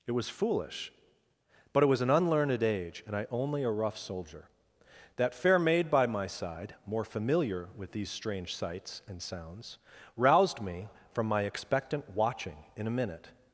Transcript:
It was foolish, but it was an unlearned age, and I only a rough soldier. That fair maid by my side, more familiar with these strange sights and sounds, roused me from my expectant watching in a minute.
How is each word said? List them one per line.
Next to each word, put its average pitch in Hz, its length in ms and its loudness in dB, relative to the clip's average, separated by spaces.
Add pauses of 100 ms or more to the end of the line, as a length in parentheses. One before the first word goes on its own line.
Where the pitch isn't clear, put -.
It 127 40 -4
was 120 180 0
foolish, - 640 -4 (800)
but 139 100 6
it 147 40 6
was 131 140 4
an 127 80 4
unlearned 147 540 4
age, 95 420 0
and 104 100 -4
I 104 140 -2
only 139 340 -2
a 120 60 0
rough 107 280 -2
soldier. 90 500 -10 (720)
That 123 160 0
fair 185 260 6
maid 165 300 4
by 135 160 6
my 104 200 -2
side, 87 500 -8 (100)
more 110 180 -2
familiar 110 720 -2
with 98 160 -10
these 101 180 -4
strange 95 460 -6
sights - 500 -8
and 90 160 -12
sounds, 87 560 -12 (380)
roused 151 460 6
me 95 260 -6 (240)
from 113 140 0
my 104 160 2
expectant 135 680 -4
watching 95 540 -2 (120)
in 110 120 -4
a 117 80 -2
minute. 101 340 -4 (240)